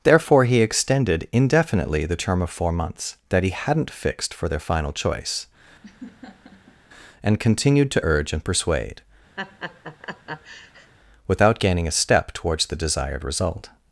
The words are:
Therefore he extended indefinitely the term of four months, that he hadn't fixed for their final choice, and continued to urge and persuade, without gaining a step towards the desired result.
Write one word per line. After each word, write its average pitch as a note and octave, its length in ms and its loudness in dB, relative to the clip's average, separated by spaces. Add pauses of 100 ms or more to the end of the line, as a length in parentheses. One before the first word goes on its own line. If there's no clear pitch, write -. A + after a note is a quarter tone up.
Therefore D3 420 6
he A#2+ 160 4
extended A2+ 680 0
indefinitely A#2+ 720 2
the E2+ 100 -2
term F2+ 260 -2
of E2+ 80 -2
four F2 220 -4
months, E2+ 460 -6 (120)
that F#2 140 2
he F#2 80 0
hadn't - 400 -2
fixed - 420 -6
for - 160 -6
their D#2 100 -4
final D#2 320 -2
choice, - 560 -6 (1700)
and G#2 180 2
continued C#3 520 4
to - 100 2
urge D2+ 320 0
and F2 100 -4
persuade, E2 580 -4 (2250)
without G#2 340 4
gaining F2 260 2
a D#2+ 60 -2
step - 400 2
towards - 340 -2
the D2+ 100 -8
desired C#2+ 480 -4
result. E2 460 -4 (220)